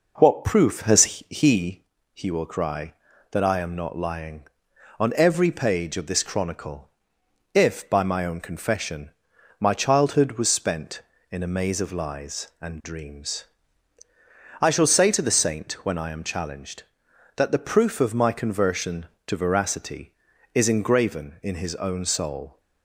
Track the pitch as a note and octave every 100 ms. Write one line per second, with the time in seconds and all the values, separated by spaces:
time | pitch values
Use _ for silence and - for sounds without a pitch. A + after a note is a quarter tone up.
0 | _ - D3+ - - G#3+ B2+ - G#2+ G#2
1 | - - - - D3+ G#2+ F2 G2 _ _
2 | _ - G2 E2 D#2+ - D#2+ D2 D#2+ _
3 | _ _ _ G#2 F#2+ F#2 F2 F2 E2+ E2
4 | E2+ E2 D#2+ D#2 - _ _ _ - -
5 | A2+ - E3+ E3 F3 - A#2+ F2+ E2+ F#2
6 | D#2+ F#2+ - G#2 E2+ D#2+ D#2 C#2+ - _
7 | _ _ _ _ _ G3 F#3+ - - G2+
8 | F#2+ F#2 F2 E2+ - E2 - G#2+ - D2+
9 | D2 _ _ _ _ _ G2+ G2 - C#3
10 | C#3+ D3 C#3 A2+ A2+ - - E2 C#2+ -
11 | _ _ _ F#2 F2+ F#2 F#2+ F#2+ F#2 F2+
12 | D2+ C#2+ C#2+ - - _ E2 D#2+ E2 E2
13 | D2 C#2+ D2 - - _ _ _ _ _
14 | _ _ _ - - - D#3+ D#3 D#3 -
15 | G3 G#3 C3+ - E2+ D#2 - - - E2+
16 | D#2+ D#2+ D#2+ F#2 D#2 C#2+ C2+ - _ _
17 | _ _ _ - C#3 C#3+ - - D3 -
18 | B2 A#2 A#2 - A2+ G2+ F#2+ F2+ F#2 E2+
19 | E2 _ - F2+ F2+ G2 F#2+ - - C#2+
20 | C#2+ _ _ _ _ B2+ A2+ A2 G#2 B2
21 | A2+ D#2+ D2 D#2+ G2+ E2+ F2 E2 F#2+ F#2
22 | F2 - D#2+ C#2 D2 _ _ _